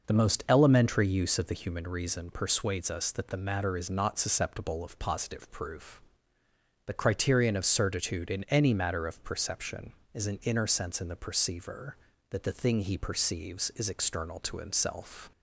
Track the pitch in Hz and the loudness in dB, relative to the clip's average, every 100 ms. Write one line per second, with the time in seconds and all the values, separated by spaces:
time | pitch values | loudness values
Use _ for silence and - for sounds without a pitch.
0 | - 107 110 - - 131 147 127 117 - | 4 4 6 2 6 8 10 8 6 4
1 | 101 95 90 - 90 85 - 85 87 90 | 2 2 2 0 -2 -4 -4 -6 -6 -4
2 | 87 85 85 - 98 - 110 95 - 82 | -4 -6 -8 -6 -2 0 0 -2 -4 -4
3 | - - - 92 98 98 98 90 87 95 | -4 -4 -6 -6 -4 -2 -2 -2 -4 -2
4 | 104 - - - 85 - - 82 85 - | -2 0 0 2 0 -2 -6 -6 -8 -8
5 | - 78 - - - - 78 78 - - | -4 -2 -4 -8 -14 -10 -10 -10 -16 -20
6 | - _ _ _ _ _ _ _ - - | -20 _ _ _ _ _ _ _ -10 0
7 | 120 107 - 127 120 98 - - 98 92 | 2 2 4 4 4 4 2 4 2 0
8 | - 92 82 95 98 147 143 104 87 87 | -4 -4 -4 -6 2 4 4 4 0 -2
9 | 82 - - - - 92 - - 110 - | -4 -8 -8 -4 -4 -4 -8 -10 -14 -18
10 | _ 120 104 101 117 117 107 - 90 - | _ -6 -4 -4 -2 0 2 0 0 -6
11 | 87 85 - - - 87 - 117 135 - | -6 -8 -2 0 0 -2 -10 -12 -12 -16
12 | _ _ _ - - - 123 113 95 95 | _ _ _ -6 -4 -2 0 2 0 -4
13 | - - - 85 87 90 - - 104 92 | -2 0 -2 -2 -8 -4 -4 -2 -6 -2
14 | - 85 82 87 - 85 82 - - - | -2 -2 -6 -6 -8 -8 -2 0 0 -4
15 | - - - _ | -14 -18 -20 _